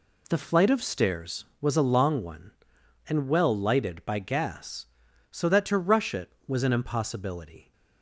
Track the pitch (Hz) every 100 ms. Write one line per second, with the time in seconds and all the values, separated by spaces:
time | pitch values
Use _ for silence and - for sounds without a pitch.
0 | _ _ - 160 - 160 202 262 - -
1 | 101 85 85 - - _ 147 139 131 123
2 | 143 147 85 80 90 _ _ _ _ _
3 | - 156 135 165 160 104 101 131 98 85
4 | - 107 95 139 143 - - - - _
5 | _ _ _ - 170 196 196 202 175 220
6 | - 95 87 _ - 135 131 120 120 117
7 | 107 110 95 87 80 - _ _ _ _